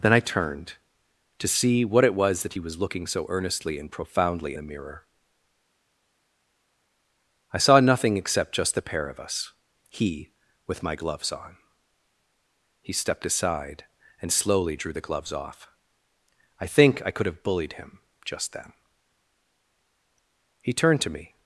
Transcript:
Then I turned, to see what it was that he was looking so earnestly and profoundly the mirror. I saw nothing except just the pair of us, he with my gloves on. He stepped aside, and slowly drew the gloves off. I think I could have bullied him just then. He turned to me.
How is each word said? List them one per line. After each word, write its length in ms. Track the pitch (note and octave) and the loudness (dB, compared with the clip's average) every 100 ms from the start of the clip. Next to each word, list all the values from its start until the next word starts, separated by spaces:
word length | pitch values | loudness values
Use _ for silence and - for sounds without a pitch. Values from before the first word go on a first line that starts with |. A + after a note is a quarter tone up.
Then 120 | G#2+ | 8
I 60 | A#2 | 6
turned, 540 | - G#2 D#2+ C#2+ F2 - _ _ _ _ _ _ | 4 -2 -2 -6 -12 -20 _ _ _ _ _ _
to 80 | - | -4
see 380 | - B2 A#2+ | 0 2 2
what 200 | A2+ A2+ | 4 6
it 100 | B2 | 6
was 280 | G2 G2 F2+ | 6 2 2
that 100 | - | -4
he 100 | F#2+ | -6
was 180 | E2 D#2+ | -8 -4
looking 280 | F#2+ F2+ E2+ | -4 -4 -4
so 200 | F#2 - | -6 -2
earnestly 500 | F#2 F#2 - E2 D2 | -2 -2 -4 -4 -6
and 120 | D2+ | -8
profoundly 640 | - - - F2 E2+ D2+ | -10 -4 0 0 0 -6
the 60 | D2+ | -8
mirror. 420 | D2+ D2 C#2+ D2 _ _ _ _ _ _ _ _ _ _ _ _ _ _ _ _ _ _ _ _ _ _ _ _ _ | -10 -12 -12 -16 _ _ _ _ _ _ _ _ _ _ _ _ _ _ _ _ _ _ _ _ _ _ _ _ _
I 60 | G#2 | 0
saw 220 | - C3+ | 8 8
nothing 360 | C3 B2+ A#2 G2 | 8 4 2 0
except 380 | - - D#2+ | 0 -2 -2
just 200 | - F2 | -2 -2
the 80 | - | -2
pair 260 | - E2 C#2+ | -4 -6 -6
of 120 | C2+ | -10
us, 320 | C#2 - - _ _ _ _ | -10 -10 -10 _ _ _ _
he 420 | - G#2+ D2+ - _ _ _ - | -2 -2 -2 -12 _ _ _ -10
with 160 | F2+ | -6
my 140 | F2 D2+ | -4 -4
gloves 360 | D#2+ D2+ - | -4 -4 -6
on. 240 | - - F#2 _ _ _ _ _ _ _ _ _ _ _ _ | -8 -14 -20 _ _ _ _ _ _ _ _ _ _ _ _
He 120 | - | -8
stepped 340 | - - - D#2 | -4 -2 -2 -2
aside, 580 | - F#2 D#2 C#2+ D2+ - _ - _ | 0 0 -2 -6 -14 -20 _ -20 _
and 120 | E2 | -2
slowly 440 | - G#2 G2 E2+ D2+ | -2 2 2 2 -4
drew 160 | E2 | -8
the 80 | D#2+ | -8
gloves 320 | - D2+ - | -6 -6 -6
off. 360 | D2+ D2+ - - _ _ _ _ _ _ _ _ _ | -8 -10 -16 -20 _ _ _ _ _ _ _ _ _
I 60 | F2+ | 0
think 360 | - C#3+ C3 | 6 6 6
I 60 | G2 | -6
could 160 | - G2+ | -4 -4
have 160 | E2 | -4
bullied 320 | G#2 F#2 D2 | -2 -2 -4
him 240 | - - - _ _ | -10 -18 -20 _ _
just 280 | - F#2 - | -12 -8 -8
then. 200 | - - _ _ _ _ _ _ _ _ _ _ _ _ _ _ _ _ _ _ _ | -10 -16 _ _ _ _ _ _ _ _ _ _ _ _ _ _ _ _ _ _ _
He 120 | - | -6
turned 280 | B2 E3 D3+ | 2 4 4
to 80 | - | 0
me. 240 | D2 D#2 _ | -6 -14 _